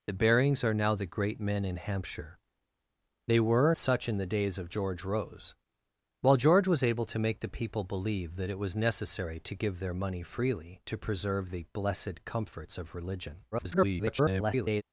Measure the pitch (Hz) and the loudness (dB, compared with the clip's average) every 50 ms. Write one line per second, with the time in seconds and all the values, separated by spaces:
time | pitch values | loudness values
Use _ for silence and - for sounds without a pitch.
0 | _ - 98 95 113 113 117 123 135 143 143 135 - 113 107 107 107 107 107 98 | _ -8 -2 2 4 6 6 6 6 4 2 2 2 0 2 2 2 2 2 0
1 | 101 85 - - 101 104 - - 104 101 101 101 98 95 90 87 - - 101 98 | -2 -4 -2 0 0 0 0 -2 -2 -2 0 0 0 -2 -4 -4 -4 -4 -4 -4
2 | 90 - - - 78 78 82 _ _ _ _ _ _ _ _ _ _ _ _ _ | -4 -6 -8 -8 -10 -12 -16 _ _ _ _ _ _ _ _ _ _ _ _ _
3 | _ _ _ _ _ - 117 117 110 110 117 120 139 160 165 - - - 127 120 | _ _ _ _ _ 2 2 4 4 4 4 4 4 4 4 2 2 2 2 0
4 | - - 110 98 95 87 107 104 101 101 90 95 87 85 - 110 98 95 92 87 | 0 -2 -2 -2 0 0 0 0 0 0 -2 -4 -8 -4 -4 -2 -2 -2 -4 -4
5 | 92 95 101 110 95 - - - - - - _ _ _ _ _ _ _ _ _ | -4 -2 -2 -2 -2 -4 -10 -14 -14 -14 -16 _ _ _ _ _ _ _ _ _
6 | _ _ _ _ - 131 139 127 113 151 170 196 185 190 175 135 135 120 117 113 | _ _ _ _ 4 4 4 6 6 6 6 6 6 4 2 2 2 2 2 0
7 | 117 - - 113 110 113 110 - - 98 - - 120 107 - 110 95 92 101 95 | -2 -2 0 0 2 0 0 -2 -6 -8 -4 -4 -6 -2 -2 -4 -2 -2 -4 -2
8 | 95 110 107 95 87 82 87 92 92 92 98 95 101 95 87 107 110 117 110 - | -2 -2 -2 -2 -4 -4 -4 -4 -4 -4 -2 -2 -2 -2 0 2 2 2 2 2
9 | 110 - - - 92 82 82 82 - - 104 101 - 104 92 87 92 90 87 90 | 0 -2 -2 -2 -2 -4 -6 -8 -6 -8 -4 -2 -2 -2 -2 -2 -4 -4 -2 -2
10 | 98 95 92 87 82 - - - 123 131 120 82 80 82 92 - _ - 113 104 | -2 -2 -2 -6 -8 -8 -4 -2 0 0 0 -2 -6 -14 -18 -12 _ -6 -6 -4
11 | - - 104 92 101 101 98 98 95 90 90 87 80 - _ 104 98 101 95 - | -2 -4 -2 0 0 0 0 0 -2 -4 -6 -8 -8 -8 _ -2 0 0 0 0
12 | - 101 87 - _ - - 117 110 - - 85 78 - - - 85 - - 87 | -2 -2 -4 -8 _ -4 -4 -4 -4 -4 -8 -14 -10 -8 -8 -8 -8 -8 -8 -8
13 | 85 90 95 92 - - 76 - - _ 107 117 - - 175 185 185 196 190 175 | -6 -6 -6 -6 -6 -10 -12 -14 -12 _ -6 -4 -4 0 2 2 4 4 2 0
14 | - 110 - - 147 160 95 95 101 107 107 131 101 107 107 104 - _ | 0 0 2 2 2 4 4 2 0 2 0 0 0 2 0 0 0 _